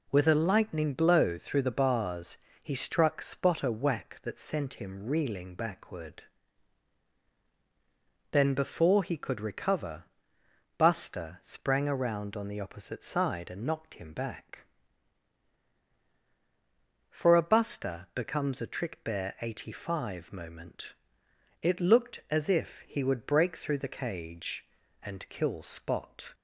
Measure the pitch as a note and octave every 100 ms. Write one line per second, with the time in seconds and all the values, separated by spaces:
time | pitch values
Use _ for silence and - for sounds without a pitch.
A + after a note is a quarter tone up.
0 | _ C#3 C#3+ D3+ E3+ G#3 G#3+ D#3 D3+ C3
1 | E3 F3 G#2 E2+ - C#3+ B2+ B2+ C3+ A#2+
2 | G2 F2 E2+ - _ _ - C3+ - -
3 | D#3 - - - F#3 E3 C3+ A2+ C#3 A2
4 | - - B2 - - D3+ C#3 - G2 F#2+
5 | G#2+ D#3 C3+ G2 F#2 F2 A2+ F#2 - F2+
6 | D#2+ - - _ _ _ _ _ _ _
7 | _ _ _ _ _ _ _ _ _ _
8 | _ _ _ D3 C#3 C3+ C3+ - E3+ G3+
9 | F3 E3 - A2 G#2 - - F#3 F2+ D#2
10 | - _ _ _ _ _ _ _ D#3+ E3+
11 | - F#2+ E2 F2+ - - - C3+ C#3+ C3+
12 | B2 G#2+ G#2 G#2 G2+ G#2 G2 - - A2+
13 | - F3 F3 F2+ F2 F#2 B2 D#3 _ -
14 | D#2 E2+ C3 E2+ _ - _ _ _ _
15 | _ _ _ _ _ _ _ _ _ _
16 | _ _ _ _ _ _ _ _ _ _
17 | _ - E3+ E3+ D#3+ A3+ A3 - F#2+ E2+
18 | F#2+ - A#2 D3+ C#3 B2+ A#2 - E3+ -
19 | - G2+ F#2 - A#2 A2 - - - E3
20 | A#2 F2+ - F#2+ E2 E2 E2+ - - -
21 | _ _ _ _ _ _ E3+ F3+ F3+ A#3+
22 | A#3+ - _ D#3 D3 F3 - - - C#3+
23 | C3 B2+ - D3 F3+ - - C#3+ G#2+ -
24 | B2 F#2 E2 E2+ - - _ _ _ _
25 | - G2 - - D3 E2+ - - - A2+
26 | - - - -